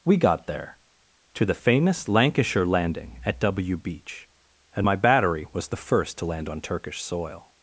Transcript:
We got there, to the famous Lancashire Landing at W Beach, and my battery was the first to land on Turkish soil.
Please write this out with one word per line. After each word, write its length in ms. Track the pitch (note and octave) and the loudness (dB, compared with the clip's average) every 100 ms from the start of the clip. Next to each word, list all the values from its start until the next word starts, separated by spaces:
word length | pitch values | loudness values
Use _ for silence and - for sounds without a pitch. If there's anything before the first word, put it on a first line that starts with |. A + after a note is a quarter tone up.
We 140 | - F#3+ | 4 4
got 300 | A2+ D#2+ - | 4 2 -4
there, 320 | D2 C2+ - _ _ _ _ _ | -8 -10 -18 _ _ _ _ _
to 100 | - | -2
the 80 | G#2 | 0
famous 540 | - - B2+ F3 F3+ - | 2 2 4 2 0 2
Lancashire 580 | G#2 C3 - - G2+ | 4 4 2 0 0
Landing 540 | F2+ F2+ E2+ D#2+ - - | 2 2 0 -4 -10 -6
at 160 | - - | -6 0
W 380 | G#2 F#2+ F#2 F2 | 0 0 -4 -4
Beach, 500 | - D#2+ - - - _ _ _ _ | -6 -10 -14 -18 -20 _ _ _ _
and 120 | - | 0
my 100 | G2 | 0
battery 540 | G2 A#2 C3 F#2+ D#2+ D#2 | 4 4 4 2 -2 -6
was 160 | - - | -8 -6
the 160 | - | -10
first 340 | - A2+ D#2+ - | 0 0 0 -6
to 60 | |
land 240 | E2+ D#2+ D#2+ | -6 -6 -6
on 120 | D#2 | -8
Turkish 420 | - F2 - - | -6 -6 -6 -12
soil. 500 | - F2 D#2+ E2 - _ | -8 -6 -8 -12 -20 _